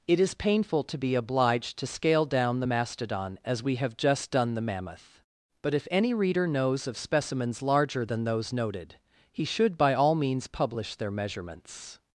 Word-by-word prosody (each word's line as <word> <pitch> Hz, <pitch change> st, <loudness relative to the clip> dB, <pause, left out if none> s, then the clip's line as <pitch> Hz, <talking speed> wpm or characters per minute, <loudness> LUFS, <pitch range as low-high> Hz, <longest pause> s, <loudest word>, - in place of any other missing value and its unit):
It 175 Hz, +1 st, +5 dB
is 190 Hz, -1 st, +4 dB
painful 205 Hz, -8 st, +1 dB
to 160 Hz, -, -7 dB
be 130 Hz, -2 st, -1 dB
obliged 120 Hz, -1 st, +1 dB
to 135 Hz, -, -5 dB
scale 155 Hz, +4 st, +3 dB
down 125 Hz, -3 st, +1 dB
the 125 Hz, -, -1 dB
mastodon 120 Hz, -6 st, -3 dB
as 125 Hz, -1 st, -2 dB
we 135 Hz, +1 st, 0 dB
have 125 Hz, -3 st, -3 dB
just 140 Hz, 0 st, +1 dB
done 120 Hz, -3 st, +1 dB
the 110 Hz, -, -3 dB
mammoth, 95 Hz, -6 st, -8 dB, 0.4 s
but 145 Hz, 0 st, -1 dB
if 145 Hz, -2 st, -1 dB
any 210 Hz, +7 st, +3 dB
reader 185 Hz, -4 st, +2 dB
knows 135 Hz, -3 st, 0 dB
of 130 Hz, -4 st, -6 dB
specimens 130 Hz, -6 st, -2 dB
larger 135 Hz, -3 st, +2 dB
than 115 Hz, 0 st, -3 dB
those 115 Hz, +1 st, -2 dB
noted, 105 Hz, -9 st, -5 dB, 0.4 s
he 160 Hz, -, -3 dB
should 220 Hz, +2 st, +2 dB
by 140 Hz, -3 st, +5 dB
all 145 Hz, +4 st, +5 dB
means 130 Hz, -4 st, -1 dB
publish 115 Hz, -2 st, -3 dB
their 105 Hz, -3 st, -5 dB
measurements. 95 Hz, -5 st, -8 dB
130 Hz, 185 wpm, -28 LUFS, 115-145 Hz, 0.4 s, It